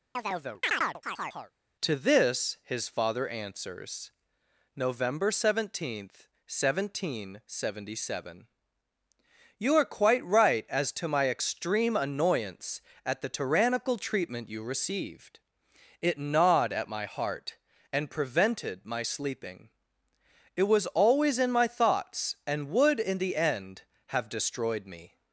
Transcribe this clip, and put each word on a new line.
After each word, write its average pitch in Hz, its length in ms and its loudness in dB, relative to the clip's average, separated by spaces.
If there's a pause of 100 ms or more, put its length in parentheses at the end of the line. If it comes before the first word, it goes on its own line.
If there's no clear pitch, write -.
(1800)
To 156 140 2
this 143 680 4
his 120 240 -4
father 113 400 0
answers 101 800 -10 (640)
(November 127 560 0
seventeenth, 190 960 -2 (180)
seventeen 135 1000 -2
seventy 104 500 -6
seven): 90 500 -8 (1080)
"You 277 180 2
are 294 80 6
quite 226 400 2
right 180 440 4
as 139 240 -2
to - 140 -6
my 139 220 2
extreme 214 680 -2
annoyance 139 840 -2 (260)
at 139 140 -2
the 135 80 -6
tyrannical 226 680 0
treatment 120 520 -4
you 107 160 -8
received; 131 760 -6 (640)
it 170 160 0
gnawed 147 540 4
at 104 160 -2
my 107 160 -4
heart, 101 540 -6 (340)
and 147 180 -2
prevented 139 760 0
my 117 200 -4
sleeping; 113 680 -6 (840)
it 190 80 2
was 208 240 4
always 254 500 4
in 247 140 2
my 240 160 4
thoughts, - 680 0 (100)
and 147 260 -2
would 269 280 4
in 190 200 -2
the 185 180 -2
end 104 460 -2 (240)
have 123 220 -2
destroyed 113 560 -2
me. 85 300 -14 (180)